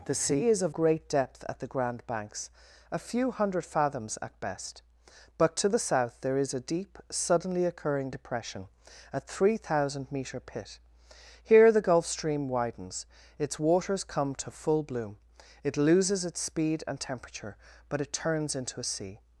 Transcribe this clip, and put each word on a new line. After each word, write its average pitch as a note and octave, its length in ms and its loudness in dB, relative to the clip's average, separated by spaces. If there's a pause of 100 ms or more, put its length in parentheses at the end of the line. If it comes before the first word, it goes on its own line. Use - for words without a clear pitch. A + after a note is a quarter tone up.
The C#3 100 -2
sea D3 320 0
is G#3 160 2
of D#3 120 -2
great D#3+ 400 2
depth - 400 0
at - 100 -10
the C3+ 80 -8
Grand A#2+ 400 -4
Banks. G#2+ 440 -8 (420)
A E3 80 -4
few B3 320 -2
hundred F#3+ 320 0
fathoms C#3 580 0
at - 160 -10
best. - 440 -8 (560)
But D#3+ 180 2
to - 120 0
the G3 100 2
south B2 420 0
there C3+ 180 0
is C#3 160 0
a C3 60 -2
deep, E3+ 380 -6 (120)
suddenly F3+ 540 0
occurring C#3+ 460 -2
depression, A2+ 580 -8 (440)
a C#3 80 -4
three G#3 360 0
thousand C#3+ 560 -2
meter C3 260 -6
pit. - 400 -12 (640)
Here A3+ 300 10
the G#3 100 4
Gulf E3+ 240 6
Stream D3 420 -2
widens. A#2 580 -4 (320)
Its D3 200 -4
waters F3+ 460 2
come C#3 320 -2
to - 160 -10
full D#3 320 0
bloom. A2+ 340 -6 (460)
It C#3 120 -2
loses F3+ 480 4
its E3+ 160 -6
speed D#3 460 -2
and C3+ 140 -6
temperature, - 560 -10 (320)
but D3 120 -4
it C#3+ 120 -4
turns D#3 420 -2
into B2+ 240 -6
a B2 60 -8
sea. - 340 -8 (220)